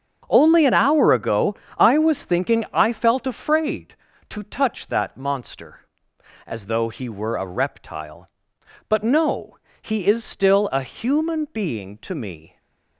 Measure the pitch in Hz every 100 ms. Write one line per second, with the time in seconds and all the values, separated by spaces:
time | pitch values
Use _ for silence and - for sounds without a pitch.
0 | _ _ _ 208 311 330 294 180 233 311
1 | 190 123 113 104 127 - - - 208 294
2 | 311 302 - 175 185 226 - 151 214 226
3 | 226 254 269 - - 311 311 101 170 -
4 | _ _ _ 208 202 - 269 - - 113
5 | 98 - 139 139 - - 80 - _ _
6 | _ _ _ - - 117 98 113 117 -
7 | 127 101 110 110 95 95 143 - - 80
8 | 76 82 87 _ _ _ _ - _ 214
9 | 220 294 311 104 - _ _ _ - 214
10 | 175 233 - - 190 196 208 135 131 -
11 | 240 294 320 320 302 226 185 110 95 104
12 | - 170 104 80 80 _ _ _ _